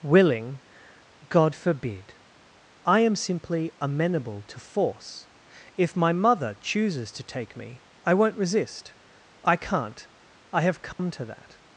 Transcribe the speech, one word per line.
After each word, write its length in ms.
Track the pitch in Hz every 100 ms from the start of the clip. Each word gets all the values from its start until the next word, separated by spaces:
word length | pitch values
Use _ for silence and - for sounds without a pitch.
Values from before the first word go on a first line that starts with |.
"Willing? 600 | 143 180 180 113 117 135 - - - - - - -
God 260 | 170 156
forbid! 600 | - 175 143 127 98 - - - - - - - -
I 160 | - 202
am 160 | 226 202
simply 560 | - 175 - 170 165 -
amenable 600 | 139 143 170 165 120 101
to 140 | 104 123
force; 720 | - 208 151 - - - - - - - -
if 220 | - 175 180
my 160 | 165
mother 420 | 175 220 226 117 104
chooses 500 | - 208 214 147 110
to 120 | -
take 340 | - 131 113 117
me, 280 | 107 123 - -
I 100 | -
won't 220 | 185 220 214
resist. 580 | 180 208 131 - - - - - - -
I 140 | - 170
can't! 500 | - 180 107 120 - - - - -
I 100 | 175
have 220 | 175 170
come 260 | - - 180
to 160 | - 113
that!" 320 | 110 - - -